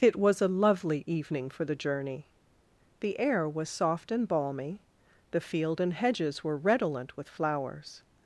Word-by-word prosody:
It 235 -3 +8
was 200 -1 +4
a 195 - +6
lovely 185 -6 +3
evening 150 -5 -3
for 165 - -4
the 155 -1 -2
journey. 140 0 -4 0.7
The 205 -2 -2
air 240 - +2
was 155 +1 -4
soft 165 +2 0
and 230 0 +1
balmy. 150 +1 -2 0.5
The 170 - +1
field 160 0 -2
and 180 -1 +2
hedges 175 - 0
were 155 -2 -1
redolent 155 - +1
with 145 - -11
flowers. 140 - -4
160 Hz, 160 wpm, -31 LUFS, 145-195 Hz, 0.7 s, It